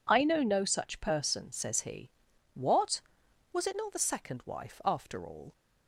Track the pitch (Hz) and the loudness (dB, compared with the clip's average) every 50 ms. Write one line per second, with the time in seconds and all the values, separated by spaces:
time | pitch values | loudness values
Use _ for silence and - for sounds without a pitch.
0 | _ - 208 247 294 302 330 311 269 214 202 196 196 190 - - - - - - | _ 6 6 6 6 6 4 4 4 4 4 2 2 2 0 -2 -2 -6 -8 -6
1 | - - 156 151 135 - - - - - - - - 110 110 - - - - 101 | 0 0 0 0 0 -2 -2 -4 -6 -10 -8 -6 -4 -2 -2 -2 -2 -4 -10 -10
2 | 117 - _ _ _ _ _ _ _ _ _ 135 127 147 220 - - - - - | -12 -16 _ _ _ _ _ _ _ _ _ -2 2 4 4 4 4 2 -4 -6
3 | _ _ _ _ _ _ _ _ _ _ - 349 339 392 381 392 440 415 - - | _ _ _ _ _ _ _ _ _ _ -4 -2 -2 -2 -4 -4 -6 -6 -2 -2
4 | - - 294 - _ - - 123 - - - - - 113 - - - - 175 120 | 0 0 0 -4 _ -8 -8 -8 -6 -8 -8 -8 -8 -10 -14 -2 0 0 0 0
5 | - - - 98 85 85 78 78 71 - - _ _ _ _ _ _ | -4 -8 -8 -8 -8 -8 -10 -12 -14 -14 -16 _ _ _ _ _ _